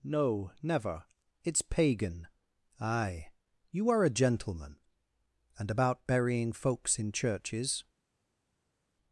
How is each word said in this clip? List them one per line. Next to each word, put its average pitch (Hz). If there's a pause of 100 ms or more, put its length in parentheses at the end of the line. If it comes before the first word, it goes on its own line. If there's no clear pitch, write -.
"No, 135 (120)
never; 110 (380)
it's 165
pagan." 95 (520)
"Aye, 107 (420)
you 214
are 220
a 160
gentleman 104 (800)
and 101
about 127
burying 120
folks -
in 107
churches?" 113 (1300)